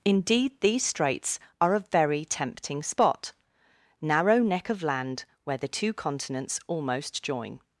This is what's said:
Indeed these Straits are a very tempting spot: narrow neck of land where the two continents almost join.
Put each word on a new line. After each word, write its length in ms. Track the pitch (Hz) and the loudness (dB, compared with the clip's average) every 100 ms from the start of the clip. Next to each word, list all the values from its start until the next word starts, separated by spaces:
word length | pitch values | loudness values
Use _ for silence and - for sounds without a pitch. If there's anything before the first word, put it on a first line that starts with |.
Indeed 580 | 208 196 180 233 262 _ | 4 4 4 2 2 _
these 220 | 202 240 | 0 2
Straits 560 | - - 143 127 - - - _ | -2 0 0 0 -6 -8 -12 _
are 160 | 175 | 2
a 40 | 208 | 2
very 460 | 190 175 151 147 | 2 2 4 0
tempting 560 | 156 - 131 - - 143 | -4 -4 -4 -6 -8 -6
spot: 500 | - - 196 - - _ _ _ _ _ _ _ | -4 4 4 4 -8 _ _ _ _ _ _ _
narrow 380 | 156 151 185 233 | 0 2 4 4
neck 300 | 226 180 - | 4 0 -4
of 140 | 208 | -4
land 420 | 160 131 131 127 - _ | -2 -2 -4 -8 -12 _
where 140 | - 135 | -6 -4
the 100 | 139 | -4
two 260 | - 214 | -2 -4
continents 680 | 214 156 143 - 131 135 - - | -2 -4 -4 -4 -6 -6 -8 -6
almost 560 | 165 139 127 - - | -4 -2 -2 -4 -8
join. 380 | - 131 107 - _ _ | -6 -6 -6 -12 _ _